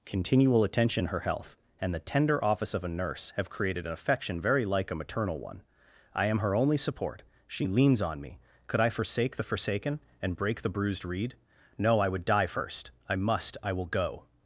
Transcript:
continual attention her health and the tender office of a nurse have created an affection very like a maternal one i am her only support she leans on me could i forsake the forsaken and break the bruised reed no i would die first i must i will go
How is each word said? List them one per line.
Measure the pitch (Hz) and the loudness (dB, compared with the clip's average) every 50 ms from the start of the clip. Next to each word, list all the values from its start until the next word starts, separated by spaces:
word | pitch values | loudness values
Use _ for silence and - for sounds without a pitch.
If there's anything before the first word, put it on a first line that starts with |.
| _ | _
continual | - - 98 90 - 131 127 135 135 123 113 107 | -4 -2 -2 0 4 4 6 6 6 6 6 4
attention | 95 - 120 117 117 - - 92 | 4 4 2 2 2 2 0 -2
her | - 98 82 | -2 -2 -2
health | - 92 80 - - - - _ _ _ _ _ | -2 -2 -4 -4 -6 -14 -20 _ _ _ _ _
and | - 92 87 | -4 -2 -2
the | 80 | -4
tender | - - - 139 151 151 151 - - | -6 -2 0 2 2 4 2 2 2
office | 107 107 - 107 - - | 2 2 2 0 -2 -2
of | 92 90 | -2 -2
a | 87 | -4
nurse | 85 85 92 82 67 - - - - | -4 -2 -4 -4 -4 -4 -6 -4 -4
have | - 95 - | -4 -6 -6
created | - - 104 95 90 90 85 | -4 -4 -2 -2 -2 -4 -6
an | 82 82 | -6 -8
affection | - - - 139 - - - 92 85 | -6 -2 -2 -2 -2 -2 -6 -6 -2
very | 82 107 131 139 117 | 0 2 2 2 2
like | 95 98 98 95 - | 0 0 0 0 -2
a | 90 | -4
maternal | 80 78 - - 117 107 92 80 71 | -6 -6 -6 -4 -4 -2 -2 -4 -6
one | 57 50 - 92 - _ _ _ _ _ _ - _ _ _ | -8 -10 -12 -14 -18 _ _ _ _ _ _ -20 _ _ _
i | - 98 | 0 0
am | 107 107 104 | 2 2 0
her | 104 101 98 | 0 2 2
only | 110 131 143 151 | 2 2 2 2
support | 139 - - - - 98 - - - - - _ _ _ | 2 0 -2 -2 -4 -6 -8 -8 -10 -20 -20 _ _ _
she | _ - - - | _ -6 -4 -4
leans | 98 92 117 139 139 131 104 | 0 4 4 6 6 6 4
on | 98 82 78 73 | 2 -2 -2 -6
me | 71 65 - - _ _ _ _ _ | -10 -12 -14 -18 _ _ _ _ _
could | - - 110 | -2 0 2
i | 113 117 | 2 2
forsake | - - 110 - - - 117 - - | 2 0 -2 0 0 0 0 -2 -2
the | - 107 | -6 -4
forsaken | - 113 98 - - 101 104 - 147 147 151 _ _ _ _ | -4 -2 -2 0 0 -2 -2 -2 -4 -4 -4 _ _ _ _
and | - 92 90 | -4 -4 -2
break | - 98 104 117 - - | 0 -2 -2 -2 -2 -4
the | 107 | -4
bruised | 87 101 101 101 95 - - | -2 0 0 0 -2 -2 -4
reed | 87 87 92 110 127 - _ _ _ _ _ _ _ _ | -6 -4 -4 -4 -6 -8 _ _ _ _ _ _ _ _
no | - 101 113 117 107 | 0 2 4 4 4
i | 98 95 | 4 2
would | 92 92 85 | 0 0 2
die | - 104 104 98 | 2 4 4 4
first | 87 - - - - - - - - _ _ _ | 0 -2 -6 -6 -4 -6 -8 -8 -10 _ _ _
i | - 95 | -2 -2
must | 95 98 110 110 98 - - - - | 0 2 0 0 0 0 -2 -4 -4
i | - 104 95 | -4 -2 -2
will | 92 90 | -2 -4
go | 85 - 98 90 78 78 80 - _ _ _ _ | -2 0 0 0 0 -4 -8 -16 _ _ _ _